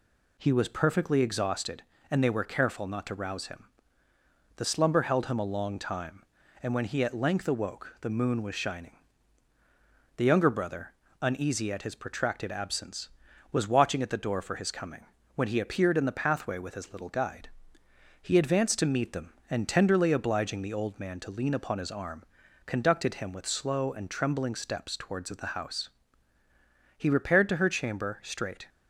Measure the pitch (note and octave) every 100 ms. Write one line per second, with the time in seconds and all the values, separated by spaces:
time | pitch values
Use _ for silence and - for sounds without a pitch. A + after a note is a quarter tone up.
0 | _ _ _ _ C#3+ B2 A2+ - D#3 -
1 | - C#3+ B2 G#2+ G2 F#2 - E2 _ _
2 | _ C#3 B2+ A2 G2 - B2+ - G2 G2+
3 | - G2 F#2+ F#2+ - - - _ _ _
4 | _ _ _ _ _ - A#2+ - D#3+ D#3+
5 | - C3 A#2+ A#2+ G2+ G2+ G2+ G2 - F#2
6 | E2 G2 _ _ _ - B2+ A#2+ A2 C#3+
7 | B2 A#2 C3+ F#3 - B2 G2+ - - -
8 | A#2 A2 B2 A#2 G#2 - G#2+ F2 E2+ _
9 | _ _ _ _ _ _ _ _ _ _
10 | _ - B2 F3 E3 G#2+ F2 F2 - _
11 | _ _ C3 C3 C#3+ A2+ G#2+ G2 A2 -
12 | - - A#2+ - G2+ G2+ G2 - - -
13 | - - - - - C3+ G#2 B2+ C#3 C#3
14 | B2 G#2+ G#2+ G2 - - F#2+ - F#2 D#2
15 | - _ _ - A2+ A2+ G2+ - F3 D#3+
16 | C3+ - D3+ D3+ - F2+ F#2 G2+ - F#2+
17 | F2+ B2+ B2 - - - - - _ _
18 | - _ - F3 C#3 F3+ A3+ - D#3 B2+
19 | A#2 F2 E2+ _ _ B2 G#2 E3+ G3 F#3+
20 | E3+ C#3+ A#2+ G#2+ G#2+ G2+ G2 G#2+ G#2+ G2
21 | F#2+ F2+ - G2+ C3+ C#3 - G2+ F2+ G#2
22 | F2+ D#2+ - _ _ _ - B2+ D#3 E3
23 | C3 - G2 F#2 - - C3+ C3+ C3+ A2
24 | F#2+ - C#3 C#3 B2+ A2 - G#2 - -
25 | - F#2 F2+ G2+ - F#2 D#2+ - - _
26 | _ _ _ _ _ _ _ _ _ _
27 | D#3 C#3 - F3+ G3 E3 F#3 - A#2+ G2+
28 | G2+ G#2 - - G2 - - _